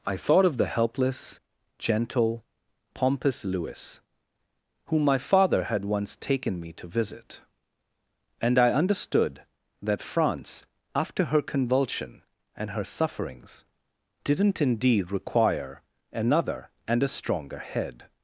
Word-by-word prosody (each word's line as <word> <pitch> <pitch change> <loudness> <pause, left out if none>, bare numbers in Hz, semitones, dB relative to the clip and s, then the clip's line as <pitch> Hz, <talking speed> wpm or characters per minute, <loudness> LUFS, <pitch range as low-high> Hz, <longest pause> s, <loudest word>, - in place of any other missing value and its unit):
I 95 - -2
thought 180 - +5
of 165 -8 +2
the - - +2
helpless, 130 +3 -1 0.4
gentle, 115 0 0 0.5
pompous 130 -1 +1
Louis 95 -3 -4 0.9
whom 155 -2 +3
my 140 -2 +4
father 190 +8 +4
had 105 -3 -2
once 100 0 -1
taken 135 -10 -2
me 85 0 -10
to 85 - -12
visit, 110 +4 -3 1.0
and 120 +2 +3
I 120 -1 +7
understood 185 +8 +1 0.4
that 105 0 -1
France, - - -1 0.3
after - - 0
her 150 -1 +3
convulsion 130 - -1 0.3
and - - -6
her - - -3
sufferings, 65 -1 -3 0.6
didn't 190 +7 +2
indeed 120 - +2
require 100 - 0 0.3
another - - 0 0.2
and 120 +3 +2
a - - +2
stronger 75 - -2
head. - - -6
120 Hz, 120 wpm, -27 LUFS, 100-140 Hz, 1.0 s, I